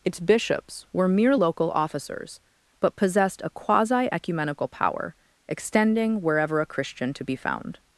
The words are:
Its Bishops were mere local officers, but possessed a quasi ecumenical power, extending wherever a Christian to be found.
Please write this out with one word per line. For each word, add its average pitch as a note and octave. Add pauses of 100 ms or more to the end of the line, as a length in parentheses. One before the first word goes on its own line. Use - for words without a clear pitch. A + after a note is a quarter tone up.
Its -
Bishops -
were F3+
mere G#3+
local E3+
officers, - (400)
but -
possessed F#3+
a E3
quasi A3+
ecumenical D3+
power, - (340)
extending A3
wherever D#3
a D#3
Christian C3+
to C#3
be C3
found. - (180)